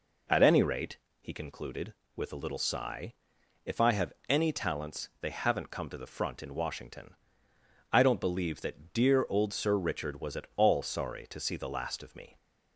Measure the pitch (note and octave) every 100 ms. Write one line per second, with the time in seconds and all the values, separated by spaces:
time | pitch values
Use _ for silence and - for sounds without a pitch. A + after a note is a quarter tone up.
0 | _ _ - D#2+ A#2+ E3 D#2+ B1+ D#2+ -
1 | _ _ - D#2 D2+ - C#2+ C2 G2+ -
2 | _ - D2 D2 C#2+ C#2 - C2 A1+ A1+
3 | G#2 _ _ _ _ _ - - A#2 G#2
4 | F2 - - C#3+ E3 D3 F#2+ D2+ D2+ -
5 | - _ D#2 - A#2+ G#2 D#2 - D#2 D2
6 | B1+ - F2+ B1 C#2+ C#2 E2 - A#1 -
7 | G1+ - _ _ _ _ _ _ _ A#2
8 | C3 G#2 F#2 F2+ F2 D2+ D#2 - D#2+ A#2
9 | B2+ C3+ - G2+ G#2 - G#2+ G#2 E2 D2+
10 | D#2 C#2+ D2+ D#2 - - G#2+ D#2 - -
11 | C2 A1 A1 - - E2 C2+ C2 B1 -
12 | C#2+ - G1+ _ _ _ _